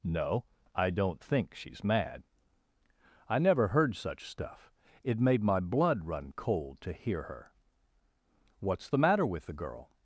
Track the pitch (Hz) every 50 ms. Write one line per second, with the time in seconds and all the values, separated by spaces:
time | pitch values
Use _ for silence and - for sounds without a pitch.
0 | - 87 82 82 76 71 90 120 - _ _ _ _ _ _ - 92 92 87 101
1 | 98 95 78 - - - 147 135 90 - - - - - 80 - 104 101 110 110
2 | 85 65 64 - - _ _ _ _ _ _ _ _ _ _ _ _ _ _ _
3 | _ _ _ _ _ - 107 131 165 190 180 131 113 90 85 151 160 135 98 -
4 | - 90 80 - - - - - - - - - - - _ _ _ _ _ _
5 | _ 131 117 110 123 127 131 120 104 104 98 95 92 87 104 135 170 175 147 101
6 | 80 82 82 73 71 71 - - - 123 104 82 71 69 69 - - 95 85 -
7 | - 120 95 78 73 - 65 58 - - _ _ _ _ _ _ _ _ _ _
8 | _ _ _ _ _ _ _ _ _ _ _ _ - 98 92 - - - - 135
9 | 151 170 202 208 175 113 87 85 - - 80 73 87 67 60 60 60 _ _ _
10 | _